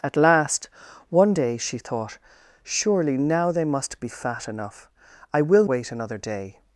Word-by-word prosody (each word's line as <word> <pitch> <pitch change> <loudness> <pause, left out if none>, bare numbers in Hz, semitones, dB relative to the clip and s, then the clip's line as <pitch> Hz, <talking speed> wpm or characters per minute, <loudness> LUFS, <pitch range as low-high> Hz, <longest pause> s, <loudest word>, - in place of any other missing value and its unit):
At 140 +1 -4
last, 155 0 +4 0.4
one 195 +4 +5
day 120 -10 -1
she 125 +2 -4
thought, 115 -2 -8 0.5
"Surely, 175 -11 +1
now 165 +5 +1
they 170 -1 0
must 140 -3 -3
be 120 - -7
fat 120 +1 -7
enough! 105 -2 -11 0.4
I 150 0 +3
will 200 +8 +6
wait 125 -2 -3
another 115 -2 -8
day. 100 -2 -9
135 Hz, 160 wpm, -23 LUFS, 115-165 Hz, 0.5 s, will